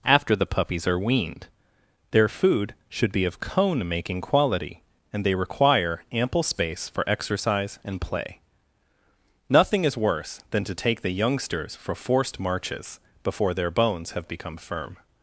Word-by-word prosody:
After 140 -5 +6
the 95 -1 +1
puppies 85 -1 -2
are 90 0 +3
weaned, 120 +6 0 0.6
their 110 -1 +7
food 105 - +2 0.2
should - - 0
be 95 - +1
of 90 - -4
cone 180 - +1
making 85 +2 -3
quality, 140 -7 +1 0.3
and 105 -1 -3
they 95 -1 +3
require 95 -3 +3
ample 125 +8 +1
space 80 - -2
for - - -3
exercise 100 -1 -1
and 95 -3 -6
play. 90 - -6 1.1
Nothing 195 -5 +6
is 140 -4 +2
worse 110 -2 -1
than - - 0
to - - -6
take 115 -1 0
the 90 - -2
youngsters 115 +8 -1
for - - -6
forced 130 +2 0
marches 95 -1 -4 0.2
before 95 -4 0
their 90 -2 -1
bones 95 -4 +1
have - - -6
become - - -9
firm. - - -8
105 Hz, 155 wpm, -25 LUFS, 90-130 Hz, 1.1 s, their